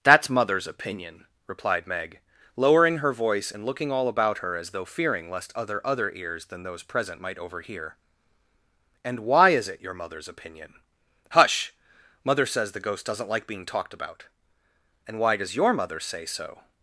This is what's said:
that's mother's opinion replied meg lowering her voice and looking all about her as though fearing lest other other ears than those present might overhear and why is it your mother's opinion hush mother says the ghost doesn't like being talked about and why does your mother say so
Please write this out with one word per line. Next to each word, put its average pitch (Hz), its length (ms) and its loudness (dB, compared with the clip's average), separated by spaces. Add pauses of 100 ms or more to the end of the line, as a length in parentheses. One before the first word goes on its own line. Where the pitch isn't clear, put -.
that's 143 280 8
mother's 101 340 2
opinion 87 600 -10 (180)
replied 92 400 -2
meg 85 360 -6 (340)
lowering 160 440 6
her 143 140 0
voice 110 380 0
and 104 160 -10
looking 139 260 -4
all 131 160 0
about 110 320 2
her 90 160 -6
as 87 160 -8
though 95 140 -6
fearing 104 440 -2
lest 90 280 -8
other 104 280 -4
other 120 280 0
ears 85 340 -10
than 90 160 -14
those 90 220 -10
present 92 360 -6
might 92 180 -8
overhear 87 580 -10 (1040)
and 123 180 -6
why 143 280 8
is 123 180 4
it 95 140 -10
your 92 140 -10
mother's 82 340 -12
opinion 80 460 -16 (580)
hush - 420 4 (480)
mother 135 240 2
says 107 240 -2
the - 100 -8
ghost 101 240 -4
doesn't 107 240 -4
like 110 180 -2
being 98 180 -10
talked - 280 -4
about 80 360 -12 (760)
and 107 140 -8
why 110 160 4
does 98 220 -4
your 214 160 4
mother 85 260 -2
say 85 280 -8
so - 340 -10 (220)